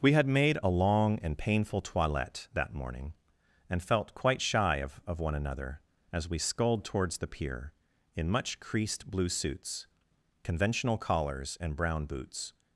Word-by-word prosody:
We 140 Hz, +1 st, +8 dB
had 150 Hz, -2 st, +7 dB
made 140 Hz, +3 st, +6 dB
a 95 Hz, -, +4 dB
long 105 Hz, +4 st, +4 dB
and 80 Hz, -3 st, -3 dB
painful 105 Hz, -1 st, +1 dB
toilette 80 Hz, -7 st, -1 dB
that -, -, -1 dB
morning, 65 Hz, +2 st, -8 dB, 0.6 s
and 90 Hz, -2 st, -2 dB
felt 105 Hz, +2 st, +1 dB
quite 130 Hz, 0 st, +3 dB
shy 100 Hz, -, +4 dB
of 70 Hz, 0 st, -7 dB
of 85 Hz, -1 st, -5 dB
one 80 Hz, -2 st, -1 dB
another 70 Hz, -1 st, -5 dB, 0.3 s
as 85 Hz, -1 st, -3 dB
we 85 Hz, -2 st, -3 dB
sculled 115 Hz, +5 st, +2 dB
towards 95 Hz, -5 st, -1 dB
the -, -, -4 dB
pier, 65 Hz, +2 st, -7 dB, 0.4 s
in 80 Hz, -1 st, -2 dB
much -, -, 0 dB
creased 110 Hz, -2 st, -2 dB
blue 95 Hz, -2 st, -1 dB
suits, 90 Hz, -, -2 dB, 0.6 s
conventional 115 Hz, +6 st, +1 dB
collars, 70 Hz, -4 st, -1 dB
and 80 Hz, -4 st, -4 dB
brown 80 Hz, -1 st, -1 dB
boots. 65 Hz, -2 st, -7 dB
85 Hz, 160 wpm, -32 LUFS, 75-105 Hz, 0.6 s, We